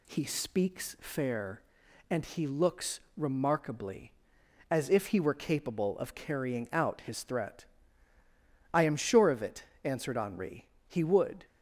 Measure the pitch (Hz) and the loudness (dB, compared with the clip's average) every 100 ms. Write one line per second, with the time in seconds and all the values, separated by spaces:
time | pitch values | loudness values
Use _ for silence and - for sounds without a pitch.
0 | _ - 135 - - 190 185 185 - - | _ -4 -4 -4 -2 0 0 -2 -12 -12
1 | - - 135 113 98 104 _ _ _ - | -8 -4 -2 -2 -4 -10 _ _ _ -20
2 | _ 170 139 - 147 139 175 - - - | _ -4 -4 -4 -4 2 0 0 -8 -10
3 | _ - 151 131 139 147 - 113 98 98 | _ -6 -2 0 2 0 -2 -8 -8 -10
4 | 117 _ _ _ _ _ - 160 139 196 | -16 _ _ _ _ _ -2 0 4 2
5 | - 208 147 135 - 151 - 110 101 90 | 4 2 2 0 -2 -2 -2 -2 -2 -2
6 | 127 - - 139 127 120 117 165 131 - | -8 -8 -6 -4 -2 -4 -2 0 0 -2
7 | - 113 - 123 101 - - _ _ _ | -10 -10 -6 -4 -4 -10 -20 _ _ _
8 | _ _ _ _ _ _ _ 165 156 147 | _ _ _ _ _ _ _ 2 4 2
9 | - 233 196 123 104 - - _ 143 127 | 4 6 6 2 -4 -10 -20 _ -6 -4
10 | - 117 104 90 92 - _ _ _ 185 | -4 -4 -4 -6 -10 -12 _ _ _ -2
11 | 160 190 156 - - _ | 6 6 4 -2 -18 _